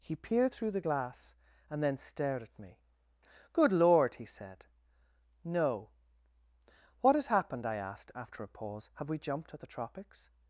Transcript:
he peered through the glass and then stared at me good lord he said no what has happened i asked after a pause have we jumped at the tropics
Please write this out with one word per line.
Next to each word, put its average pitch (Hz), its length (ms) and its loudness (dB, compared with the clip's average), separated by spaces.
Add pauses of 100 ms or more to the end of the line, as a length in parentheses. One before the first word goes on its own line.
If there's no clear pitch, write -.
he 160 120 -6
peered 247 360 0
through 220 220 -4
the 190 100 -4
glass 143 560 -4 (360)
and 151 120 -2
then 139 140 2
stared 135 460 -4
at - 160 -20
me 98 200 -20 (720)
good 294 200 4
lord 170 420 6
he 113 120 -12
said 95 400 -12 (760)
no 147 460 0 (1120)
what 277 140 8
has 294 120 0
happened 175 380 0
i 110 120 -2
asked 98 380 -8
after 120 280 -10
a 101 40 -8
pause 107 480 -12
have 143 140 -8
we 156 80 -4
jumped 151 380 -6
at 151 60 -14
the - 80 -16
tropics - 640 -12 (200)